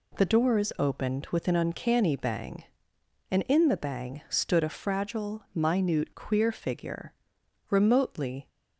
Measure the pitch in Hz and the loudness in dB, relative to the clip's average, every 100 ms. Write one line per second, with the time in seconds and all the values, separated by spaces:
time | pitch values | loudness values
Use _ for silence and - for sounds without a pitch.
0 | _ - 185 226 254 220 208 - 147 135 | _ -2 4 4 4 2 0 0 0 0
1 | 131 131 - 170 - 175 170 170 - 240 | -2 -4 -2 -2 2 2 2 0 0 2
2 | 190 135 127 110 65 - - _ _ _ | 2 0 -2 -4 -8 -12 -16 _ _ _
3 | _ _ _ 190 - 302 330 202 143 123 | _ _ _ -2 2 2 4 0 -4 -6
4 | 123 147 - - - 170 156 - - 196 | -8 -10 -6 -6 0 2 0 -4 -4 -4
5 | 208 226 208 214 _ 170 156 185 185 156 | -4 -6 -6 -8 _ -2 0 2 2 0
6 | - - - 208 226 - - 120 - - | -2 -8 -2 0 0 -2 -6 -6 -8 -10
7 | - _ _ _ _ _ _ 196 208 254 | -12 _ _ _ _ _ _ 2 4 4
8 | 269 - 131 131 - _ _ | 2 -4 -4 -6 -12 _ _